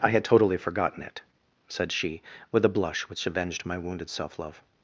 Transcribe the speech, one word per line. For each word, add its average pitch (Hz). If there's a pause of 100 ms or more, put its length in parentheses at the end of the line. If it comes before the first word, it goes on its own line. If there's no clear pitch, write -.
"I 107
had 107
totally 104
forgotten 87
it," - (460)
said 85
she, 82 (300)
with 107
a 107
blush 95
which -
avenged 87
my 90
wounded 87
self -
love. 78 (220)